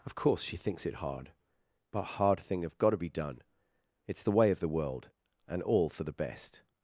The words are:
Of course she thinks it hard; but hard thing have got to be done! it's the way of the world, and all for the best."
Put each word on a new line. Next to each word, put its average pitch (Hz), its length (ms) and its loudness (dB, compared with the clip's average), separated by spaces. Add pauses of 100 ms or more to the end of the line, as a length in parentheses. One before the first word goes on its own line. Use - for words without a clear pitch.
Of - 100 -12
course 120 280 2
she - 140 -4
thinks - 280 -4
it - 100 -4
hard; 67 380 -8 (580)
but 98 120 -2
hard 98 360 2
thing 92 220 -4
have 82 160 -6
got 110 140 6
to 101 60 0
be 85 120 -4
done! 73 320 -6 (680)
it's - 160 -8
the 107 80 2
way 107 180 6
of 92 100 0
the 85 80 -2
world, 76 420 -4 (380)
and 90 140 -4
all 92 280 2
for - 140 -8
the 73 80 -4
best." - 500 -8 (220)